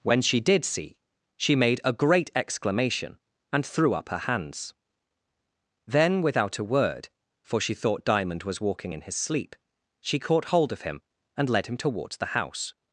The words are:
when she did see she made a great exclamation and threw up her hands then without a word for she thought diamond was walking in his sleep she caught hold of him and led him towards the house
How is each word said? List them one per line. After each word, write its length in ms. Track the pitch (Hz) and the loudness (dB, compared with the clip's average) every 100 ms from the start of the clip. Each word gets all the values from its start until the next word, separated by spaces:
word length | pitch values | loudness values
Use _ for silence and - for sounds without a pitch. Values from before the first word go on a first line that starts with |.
when 180 | 113 123 | 4 2
she 180 | 123 123 | 4 2
did 260 | 143 190 | 4 2
see 320 | - - 76 _ _ _ _ _ | 0 -6 -8 _ _ _ _ _
she 180 | - | 2
made 260 | 139 120 123 | 4 4 4
a 100 | 131 | 0
great 380 | 117 143 180 160 | 2 4 4 2
exclamation 800 | 127 - - 104 101 127 - - - _ _ _ | -4 -4 -4 0 0 0 -2 -8 -12 _ _ _
and 120 | 143 | -4
threw 280 | 139 - 156 | -2 0 2
up 160 | 85 - | 0 -4
her 100 | 85 | -6
hands 540 | - 117 73 - - _ _ _ _ _ _ _ _ _ _ _ | -2 -4 -4 -10 -14 _ _ _ _ _ _ _ _ _ _ _
then 360 | - 139 165 190 | 0 2 4 2
without 360 | 165 131 101 - | 2 2 0 -2
a 60 | |
word 460 | 104 135 101 65 - _ _ _ | 0 2 2 -2 -14 _ _ _
for 160 | _ 113 | _ -2
she 140 | - | -2
thought 320 | 107 117 104 | 0 0 0
diamond 380 | - 104 92 85 | 2 2 2 -4
was 180 | 95 90 | -6 -2
walking 320 | 104 92 90 | -2 -4 -8
in 100 | 78 | -10
his 140 | - | -8
sleep 400 | - - 156 - - _ _ _ _ | -8 -4 -4 -6 -18 _ _ _ _
she 180 | - 147 | -4 -4
caught 260 | - 165 | 2 0
hold 260 | - 175 143 | 4 2 2
of 100 | 107 | -2
him 200 | 85 73 _ _ _ | -8 -10 _ _ _
and 140 | - 135 | -2 2
led 180 | 107 - | 2 0
him 100 | 120 | -4
towards 400 | 151 104 - - | -2 -4 -8 -8
the 100 | 92 | -4
house 460 | 120 73 - - _ _ | -2 -4 -8 -12 _ _